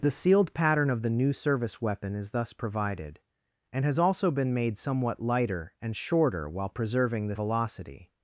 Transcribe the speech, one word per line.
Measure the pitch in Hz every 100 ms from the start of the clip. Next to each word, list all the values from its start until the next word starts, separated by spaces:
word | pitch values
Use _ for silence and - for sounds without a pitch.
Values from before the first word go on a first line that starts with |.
The | 143
sealed | - 180 196 190
pattern | - 160 156 143
of | 120
the | 113
new | 113 135
service | 139 147 135 117 -
weapon | 110 101 98
is | 104 101
thus | 120 117
provided, | - 110 107 104 92 76 76 _ _ _ _ _
and | 131
has | 143 139
also | 175 185 190
been | 139 131
made | 123 117 107
somewhat | - 131 120 -
lighter | 117 123 117 90 80 _
and | 117
shorter | 107 - 165 147 90 76
while | 87 98
preserving | - 110 123 123 113 104
the |
velocity. | 104 107 113 117 - 80 69 90 _